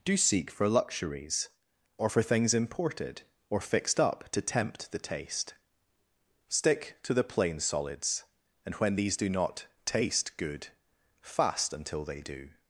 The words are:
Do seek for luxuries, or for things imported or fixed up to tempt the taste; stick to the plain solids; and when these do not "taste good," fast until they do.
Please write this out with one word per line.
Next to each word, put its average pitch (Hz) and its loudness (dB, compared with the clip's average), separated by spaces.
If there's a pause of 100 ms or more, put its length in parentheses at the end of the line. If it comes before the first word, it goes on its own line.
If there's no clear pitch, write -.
Do 196 2
seek 98 4
for - 2
luxuries, 78 0 (480)
or 107 2
for 110 4
things 113 4
imported 117 -2 (260)
or 104 0
fixed - 0
up - 2
to - 0
tempt - -2
the 87 -6
taste; - -8 (960)
stick - 0
to - -2
the 123 4
plain 85 2
solids; - -4 (400)
and - -6
when 101 2
these 101 2
do 101 0
not 92 -2 (200)
"taste - 0
good," 73 -6 (540)
fast - -2
until 76 -6
they 73 -8
do. 71 -12 (200)